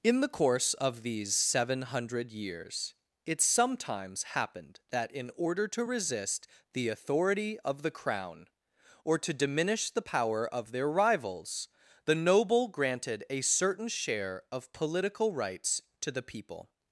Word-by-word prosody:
In 235 +4 +5
the 290 - +4
course 125 - +3
of 125 -4 -2
these 105 -4 -1
seven 130 +5 +3
hundred 120 -2 -4
years 100 -6 -6 0.3
it 160 -1 -3
sometimes 170 - +3
happened - - -5
that 120 -2 -2
in 130 -3 -8
order 175 +5 0
to 235 +3 -2
resist 210 - -1 0.3
the 125 -2 -1
authority 195 - 0
of 140 +1 -4
the 160 - 0
Crown, 95 - -5 0.6
or 160 +1 +3
to 165 +2 -2
diminish 160 +10 +1
the 230 - -1
power 115 - 0
of 120 -2 -6
their 130 +4 -1
rivals, 200 - +1 0.4
the 155 - +6
noble 210 +9 +5
granted 130 - -2
a 135 0 -2
certain 190 - +3
share 95 - -2
of 130 0 -8
political 200 +7 -1
rights 95 - -1 0.2
to - - -2
the - - -4
people. - - -14
140 Hz, 145 wpm, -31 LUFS, 120-200 Hz, 0.6 s, the